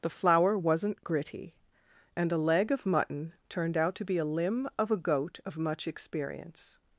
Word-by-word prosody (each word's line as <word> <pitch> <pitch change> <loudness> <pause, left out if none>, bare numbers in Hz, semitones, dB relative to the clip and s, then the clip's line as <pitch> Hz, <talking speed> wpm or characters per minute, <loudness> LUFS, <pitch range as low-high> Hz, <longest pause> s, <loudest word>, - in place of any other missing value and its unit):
The 165 - -2
flour 175 +4 +5
wasn't 175 +3 0
gritty, 155 -2 -4 0.6
and 175 0 0
a 170 - +1
leg 165 - +3
of 275 -7 0
mutton 165 -3 0 0.2
turned 165 -1 -2
out 165 +4 +2
to 210 - -6
be 185 -2 0
a 160 - 0
limb 180 - -1
of 220 +1 0
a 220 - +4
goat 160 -3 -1
of - - -9
much 160 0 -3
experience. 155 -2 -7
170 Hz, 180 wpm, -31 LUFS, 160-190 Hz, 0.6 s, flour